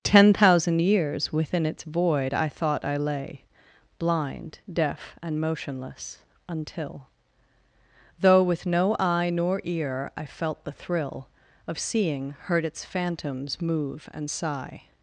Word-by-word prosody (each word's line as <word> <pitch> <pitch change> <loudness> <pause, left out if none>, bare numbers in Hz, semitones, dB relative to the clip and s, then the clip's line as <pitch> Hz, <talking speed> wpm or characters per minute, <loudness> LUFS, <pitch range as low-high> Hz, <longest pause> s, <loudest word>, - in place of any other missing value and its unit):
Ten 205 0 +10
thousand 175 -4 +6
years 170 -5 +2
within 160 +2 0
its 155 - -4
void 155 -5 0
I 155 +1 +1
thought 150 0 -1
I 145 0 -1
lay, 145 0 -4 0.6
blind, 160 -3 -2
deaf, 160 -4 -2
and 160 -2 -3
motionless, 145 -5 -5 0.3
until 155 -4 -7 1.1
Though 185 -1 +8
with 175 0 -1
no 180 +4 +3
eye 175 -2 +2
nor 175 +3 0
ear 140 -6 -3
I - - -6
felt 155 +1 -5
the 145 - -7
thrill 145 -4 -4 0.4
Of 165 - -5
seeing, 150 -12 -1
heard 170 -2 +1
its 160 - -6
phantoms 155 -6 -4
move 155 -3 -3
and 150 -1 -6
sigh. 150 -4 -5
160 Hz, 130 wpm, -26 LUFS, 145-175 Hz, 1.1 s, Ten